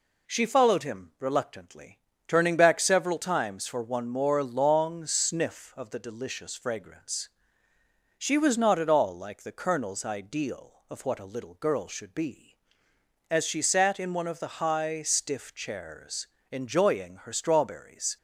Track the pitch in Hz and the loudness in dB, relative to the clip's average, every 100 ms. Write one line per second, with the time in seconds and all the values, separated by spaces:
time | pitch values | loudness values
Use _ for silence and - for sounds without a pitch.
0 | _ _ - - 226 269 240 175 143 95 | _ _ -8 -2 2 6 6 4 0 -8
1 | 90 _ 131 143 - - 87 78 - _ | -12 _ 0 0 -2 -14 -18 -20 -20 _
2 | _ _ - 165 170 165 170 160 - 185 | _ _ 0 2 4 8 8 8 2 2
3 | 175 160 185 165 110 98 - 123 113 123 | 2 -4 0 0 -2 -4 -8 -8 -4 -4
4 | 120 127 143 143 135 123 143 156 160 170 | -2 0 2 0 0 2 4 4 2 -6
5 | 156 - - 165 135 - - - 117 120 | -4 -2 -2 -2 -4 -4 -20 -14 -10 -10
6 | 117 110 127 - 85 - 123 110 87 - | -10 -10 -8 -8 -12 -8 -6 -6 -8 -20
7 | - - - _ _ _ _ _ _ _ | -10 -8 -8 _ _ _ _ _ _ _
8 | _ _ - 294 302 226 226 170 156 151 | _ _ 0 4 4 4 4 4 6 4
9 | 104 87 98 101 - - 185 170 104 98 | 4 -2 -12 -12 -14 -6 0 0 -2 -6
10 | 117 104 101 147 139 90 - _ _ 139 | -6 -6 -6 -4 -4 -6 -14 _ _ -8
11 | 135 113 98 117 92 87 156 135 87 - | -6 -6 -8 -10 -12 -6 -2 -2 -4 -12
12 | 101 156 156 - _ _ _ _ _ _ | -10 -6 -6 -8 _ _ _ _ _ _
13 | _ _ _ 160 151 160 - 185 196 190 | _ _ _ 0 0 -2 2 4 2 2
14 | 185 175 170 156 147 - 160 156 156 160 | -4 -4 -4 -6 -10 -4 -2 0 -2 -4
15 | 151 - - 135 - - - 101 82 73 | -2 -2 -2 -8 -8 -12 -8 -8 -10 -16
16 | 73 - - _ _ 135 123 147 202 113 | -12 -12 -12 _ _ -10 0 4 4 2
17 | 90 90 - - - 156 123 78 - - | -6 -16 -10 -6 2 2 2 -6 -16 -8
18 | - - | -8 -6